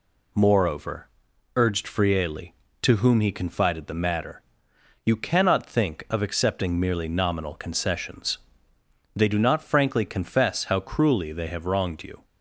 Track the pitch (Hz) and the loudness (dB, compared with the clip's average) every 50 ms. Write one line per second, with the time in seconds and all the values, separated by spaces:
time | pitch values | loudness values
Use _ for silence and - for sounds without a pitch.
0 | _ _ _ _ _ _ _ 104 104 104 104 98 92 85 73 73 - 76 76 78 | _ _ _ _ _ _ _ 2 4 6 6 4 4 2 -2 -4 -8 -10 -12 -12
1 | - _ _ _ _ _ _ _ _ _ _ 127 120 113 101 - - - - - | -14 _ _ _ _ _ _ _ _ _ _ 2 2 2 0 -2 -8 -6 0 2
2 | 104 101 98 95 90 82 76 76 - - _ _ _ _ _ _ - - 117 98 | 2 4 4 2 0 -2 -4 -8 -12 -16 _ _ _ _ _ _ 2 2 2 4
3 | 110 127 120 110 107 101 95 - 92 85 - - 98 90 85 80 73 - 82 82 | 4 4 4 4 2 0 -2 -4 -6 -6 -2 0 0 0 0 -4 -8 -8 -6 -2
4 | 87 87 85 82 73 73 - - _ _ _ _ _ _ _ _ _ _ _ _ | -2 -2 -2 -4 -6 -8 -14 -18 _ _ _ _ _ _ _ _ _ _ _ _
5 | _ 113 113 - - - 165 180 196 190 160 - - - - 123 104 85 80 - | _ 0 0 0 -2 0 2 2 4 4 2 0 -2 -2 -2 0 0 0 -4 -10
6 | - _ - 104 104 98 - - - 110 - - 101 90 87 85 90 92 90 85 | -6 _ -2 -2 -2 -2 -2 0 0 0 0 0 -2 -2 0 0 0 0 0 -2
7 | 82 80 85 90 92 87 85 82 78 76 73 - - 87 82 - - 101 87 - | -2 -2 0 0 0 0 -2 -4 -6 -8 -10 -8 -10 -6 -6 -4 -2 -2 -2 -2
8 | - - - - - - - - _ _ _ _ _ _ _ _ _ _ _ _ | -6 -12 -12 -10 -6 -6 -8 -8 _ _ _ _ _ _ _ _ _ _ _ _
9 | _ _ _ 104 107 104 107 104 110 123 147 151 - - - 143 139 135 - 117 | _ _ _ 0 0 2 2 2 2 2 2 0 -2 0 2 2 2 2 0 -2
10 | 104 - - 98 87 - - 131 127 101 - - - - 98 95 - - - - | -2 -2 -4 -6 -6 0 0 0 0 0 -2 -4 -2 -2 -2 -2 -2 -4 -2 2
11 | 156 151 131 98 82 78 78 82 82 82 87 85 80 90 95 98 92 90 80 76 | 2 4 2 2 0 -4 -6 -6 -6 -4 -6 -4 -2 0 0 2 0 -2 -4 -8
12 | - - - - _ _ _ _ | -12 -16 -16 -18 _ _ _ _